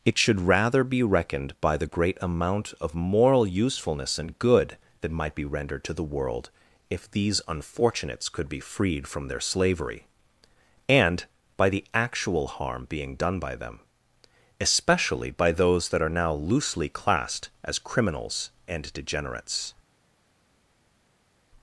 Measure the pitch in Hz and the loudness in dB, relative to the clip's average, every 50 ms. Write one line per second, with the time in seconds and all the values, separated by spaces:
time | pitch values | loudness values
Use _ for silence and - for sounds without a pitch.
0 | _ 120 - - - - 110 95 87 90 92 95 107 117 - 135 127 131 131 123 | _ 2 2 4 4 4 4 4 4 4 4 6 4 4 4 2 2 2 0 0
1 | 123 104 95 85 78 - - 69 69 69 - _ - 78 76 73 80 78 - 87 | 2 4 4 2 2 0 -4 -6 -6 -6 -6 _ 0 0 2 2 -2 -4 0 0
2 | 85 90 - - - 90 85 82 85 90 98 104 104 - - _ - 80 76 82 | 0 0 0 -2 -4 -2 -2 0 0 0 0 -2 -4 -8 -10 _ -8 -6 -4 -2
3 | 85 92 98 107 120 131 135 127 113 98 87 95 113 131 - - - 90 78 71 | -2 2 4 6 6 6 6 6 4 2 2 0 0 0 -2 -4 -4 -4 -4 -2
4 | 65 - - - 76 82 - _ - 123 123 101 71 65 - - _ _ _ _ | -4 -4 -4 -4 -6 -10 -6 _ 4 6 6 6 6 2 -6 -18 _ _ _ _
5 | - 82 80 80 78 76 - - 73 71 71 73 71 71 76 - - - 82 80 | -6 -4 -2 -2 -4 -4 -4 -6 -6 -4 -4 -6 -4 -6 -8 -8 -6 -8 -6 -6
6 | 82 73 71 69 65 64 60 60 - - _ _ _ _ _ _ _ _ 98 85 | -4 -4 -4 -4 -2 -2 -4 -6 -8 -12 _ _ _ _ _ _ _ _ -8 -8
7 | - - - 107 101 104 98 - - - 82 76 - - - - 117 117 - - | -8 -4 -2 0 2 2 0 -2 -4 -4 -8 -8 -8 -10 0 2 2 2 2 0
8 | - 73 58 - - - - - 80 69 73 69 - - - - 104 95 80 71 | -6 -6 -8 -8 -10 -8 -6 -6 -6 -6 -8 -10 -10 -10 -2 0 0 0 0 -2
9 | 69 - - 73 71 65 64 60 - - - 92 92 92 92 80 73 60 55 - | -6 -8 -8 -8 -6 -6 -6 -6 -6 -4 0 2 2 2 2 0 -4 -6 -8 -10
10 | _ _ _ _ _ _ _ _ _ _ _ _ _ _ _ _ _ - 135 139 | _ _ _ _ _ _ _ _ _ _ _ _ _ _ _ _ _ 2 4 6
11 | 104 85 90 90 - _ _ _ _ _ _ - 95 98 95 95 - _ - 113 | 6 4 2 0 -6 _ _ _ _ _ _ 2 2 2 2 0 -4 _ -2 -2
12 | 117 120 - - - 110 90 78 69 65 - - 73 64 62 64 64 - 80 73 | -2 -2 -4 -4 -2 0 0 0 -2 -2 -6 -6 -6 -6 -6 -8 -8 -8 -6 -6
13 | 69 67 67 - 85 85 95 90 76 65 64 58 57 58 57 - _ _ _ _ | -6 -8 -4 -2 -2 -2 -2 -2 -6 -6 -8 -8 -10 -12 -12 -16 _ _ _ _
14 | _ _ _ _ - _ _ _ _ _ _ _ - - - - - - - - | _ _ _ _ -20 _ _ _ _ _ _ _ 0 2 2 2 4 4 2 4
15 | - - - 62 60 65 - - 87 85 82 82 92 87 90 87 - - - 82 | 2 -2 -2 -2 -4 -6 0 2 4 4 4 6 4 4 4 4 2 0 0 0
16 | 80 78 82 87 85 82 78 73 73 85 113 151 - - - 90 76 71 _ - | 0 0 2 0 0 0 0 -2 0 2 2 2 0 -2 -4 -4 -4 -4 _ -2
17 | - 104 98 73 58 - - - - - _ _ - 78 73 - _ - - 135 | 2 2 2 2 0 -4 -8 -10 -10 -14 _ _ -10 -8 -8 -8 _ -2 0 0
18 | 117 92 78 64 57 53 - - - - _ _ _ - 87 80 73 - - 80 | 0 0 -2 -4 -6 -6 -8 -8 -8 -10 _ _ _ -8 -8 -8 -8 -8 -10 -10
19 | 73 - - 76 73 65 60 60 - - - - - - - _ _ _ _ _ | -8 -4 -4 -4 -4 -6 -8 -10 -8 -8 -8 -8 -8 -10 -14 _ _ _ _ _
20 | _ _ _ _ _ _ _ _ _ _ _ _ _ _ _ _ _ _ _ _ | _ _ _ _ _ _ _ _ _ _ _ _ _ _ _ _ _ _ _ _
21 | _ _ _ _ _ _ _ _ _ _ _ - | _ _ _ _ _ _ _ _ _ _ _ -20